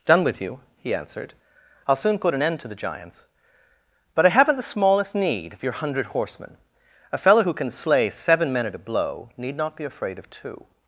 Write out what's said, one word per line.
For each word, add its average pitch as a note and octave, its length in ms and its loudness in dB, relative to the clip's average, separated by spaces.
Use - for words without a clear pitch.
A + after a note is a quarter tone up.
"Done F3 180 6
with B2+ 180 -2
you," F#2+ 200 -8
he B2 120 -4
answered; F#2 400 -8
"I'll C#3 80 4
soon G#3+ 220 0
put F3+ 160 0
an C3+ 80 -2
end D#3+ 200 0
to - 60 -14
the G#2+ 80 -10
giants. F2 520 -10
But E3 100 4
I F3+ 40 6
haven't C#4 280 4
the B3+ 60 -8
smallest G3 520 2
need B2 380 -2
of - 100 -14
your B2+ 100 -4
hundred C3+ 340 -4
horsemen; - 500 -6
a C3+ 60 -6
fellow G#3 260 6
who F3 120 0
can B2+ 180 -4
slay B2+ 400 2
seven E3 420 0
men A#2+ 140 -2
at F#2 80 -8
a F2+ 40 -12
blow F#2 580 -4
need B2+ 200 -8
not D#3 200 -6
be D#3 80 -10
afraid G2 340 -8
of - 120 -20
two." - 340 -14